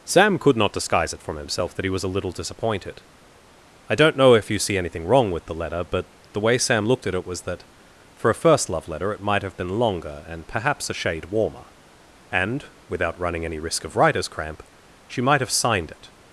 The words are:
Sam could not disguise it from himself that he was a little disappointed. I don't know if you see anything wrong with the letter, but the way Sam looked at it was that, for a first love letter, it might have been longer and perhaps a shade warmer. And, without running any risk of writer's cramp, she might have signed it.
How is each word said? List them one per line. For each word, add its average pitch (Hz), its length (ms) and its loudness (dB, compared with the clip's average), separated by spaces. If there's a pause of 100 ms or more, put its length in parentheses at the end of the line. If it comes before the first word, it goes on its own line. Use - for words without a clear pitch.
Sam 190 360 4
could 135 180 4
not 104 160 0
disguise 87 400 -2
it 82 80 -14
from 82 160 -8
himself 76 380 -6
that 90 100 -6
he 95 60 0
was 92 120 -4
a 98 60 -4
little 92 220 -4
disappointed. 90 720 -6 (840)
I 110 80 0
don't 151 220 4
know 135 160 8
if 110 160 4
you 104 100 -2
see 101 180 0
anything 85 280 -4
wrong 113 260 4
with 82 140 -4
the 82 100 -8
letter, 82 280 -4
but 90 280 -4 (220)
the 104 60 -4
way 113 180 4
Sam 110 300 2
looked 123 220 0
at 90 80 -2
it 90 100 -4
was 90 180 -8
that, 90 220 -8 (480)
for - 180 2
a 104 40 0
first - 340 4
love 80 180 -4
letter, 85 240 -4
it 98 100 -8
might 101 200 2
have 95 160 -8
been 95 220 -4
longer 80 480 -2
and 82 200 -12
perhaps 123 420 -4
a - 40 -4
shade 80 320 -4
warmer. 92 420 -2 (640)
And, 104 340 -2 (220)
without 85 320 -4
running 85 260 -4
any 80 140 -6
risk 82 240 -6
of 78 120 -12
writer's 127 320 2
cramp, 78 360 -10 (440)
she - 140 -6
might 135 200 2
have 123 100 -4
signed 101 400 0
it. - 200 -20 (220)